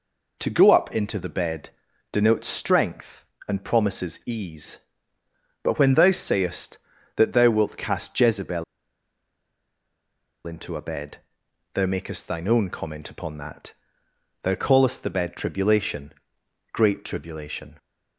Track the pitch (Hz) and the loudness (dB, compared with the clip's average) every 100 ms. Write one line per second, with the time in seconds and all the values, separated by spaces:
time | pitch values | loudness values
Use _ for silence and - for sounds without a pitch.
0 | _ _ _ _ - 107 208 170 - 110 | _ _ _ _ -4 4 6 6 2 -4
1 | 101 98 85 95 85 80 - _ _ _ | -2 -4 -4 -2 -2 -4 -10 _ _ _
2 | _ 104 107 110 - - - 180 101 - | _ 2 4 2 2 0 2 2 0 -6
3 | - - _ _ - 98 - 117 104 - | -20 -20 _ _ -4 -4 0 0 2 -2
4 | 87 - - 113 92 78 - - _ _ | -2 -4 -6 -8 -8 -2 -2 -2 _ _
5 | _ _ _ _ _ _ - 110 135 135 | _ _ _ _ _ _ -2 2 4 6
6 | 190 185 - 104 90 - - - _ _ | 4 4 2 0 0 -2 -6 -8 _ _
7 | _ - 110 117 120 107 107 - - 95 | _ 0 2 4 4 4 -2 -4 -4 -2
8 | - - 120 107 80 85 82 _ _ _ | -2 2 2 2 -2 -6 -6 _ _ _
9 | _ _ _ _ _ _ _ _ _ _ | _ _ _ _ _ _ _ _ _ _
10 | _ _ _ _ 85 82 - 80 78 78 | _ _ _ _ -12 -10 -8 -6 -6 -6
11 | 73 - _ _ _ _ _ 98 92 95 | -8 -14 _ _ _ _ _ -2 0 -2
12 | - 92 - 85 92 117 95 - 78 76 | -2 -6 -4 -6 0 0 0 -6 -8 -8
13 | 73 - 82 76 73 - - _ _ _ | -12 -8 -8 -8 -12 -12 -16 _ _ _
14 | _ _ _ _ 92 95 - 135 131 - | _ _ _ _ -4 -4 4 4 4 0
15 | 98 90 87 - 92 78 98 107 - 73 | -4 -4 -4 -6 -6 0 2 2 0 -8
16 | 71 _ _ _ _ _ _ - 107 101 | -12 _ _ _ _ _ _ 2 2 2
17 | - 87 80 78 76 - 73 73 _ _ | -4 -6 -8 -10 -10 -12 -12 -20 _ _
18 | _ | _